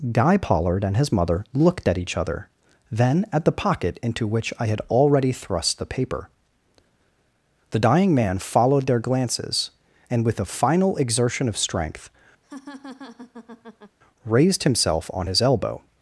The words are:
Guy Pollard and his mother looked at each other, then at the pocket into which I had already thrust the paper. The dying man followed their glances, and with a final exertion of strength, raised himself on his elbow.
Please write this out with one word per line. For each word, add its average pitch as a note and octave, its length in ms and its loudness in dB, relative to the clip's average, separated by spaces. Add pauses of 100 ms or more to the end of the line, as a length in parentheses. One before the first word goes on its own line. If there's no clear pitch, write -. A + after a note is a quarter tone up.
(100)
Guy B2+ 260 4
Pollard F2+ 460 0
and G2 140 0
his C#3+ 140 0
mother F2 420 2
looked E3+ 340 2
at F2+ 100 2
each F2+ 200 -6
other, D#2 320 -6 (420)
then B2+ 400 2
at D#3 140 -2
the D#3 60 6
pocket C#3+ 500 -2
into A#2 240 -4
which A2+ 340 -4
I A#2+ 60 -2
had A2 240 -2
already C3+ 420 4
thrust - 460 -4
the - 80 -6
paper. - 440 -6 (1400)
The A#2+ 100 -2
dying D3+ 360 4
man G2+ 240 2
followed C3 480 2
their B2 140 2
glances, - 720 -4 (380)
and A#2 140 0
with A2+ 160 0
a G2 60 -2
final F3+ 500 0
exertion A#2+ 540 -2
of - 80 -6
strength, - 520 -6 (2250)
raised C#3+ 380 4
himself F#2 480 0
on F2+ 140 -4
his F#2 160 -2
elbow. A2 420 0 (180)